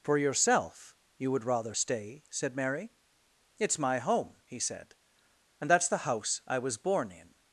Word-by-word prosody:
"For 145 0 +3
yourself, 140 -5 +3 0.2
you 130 0 -2
would 135 -2 0
rather 115 -3 -2
stay?" 110 +7 -2
said 140 -4 -3
Mary. 140 - -3 0.7
"It's 210 -5 +2
my 130 -3 +1
home," - - -1
he - - -13
said, - - -3 0.6
"and 150 - -6
that's 175 0 +7
the 200 -6 -1
house 125 -6 0
I 130 - 0
was 130 -3 -2
born 185 - -1
in." 85 -1 -22
135 Hz, 165 wpm, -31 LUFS, 120-150 Hz, 0.7 s, that's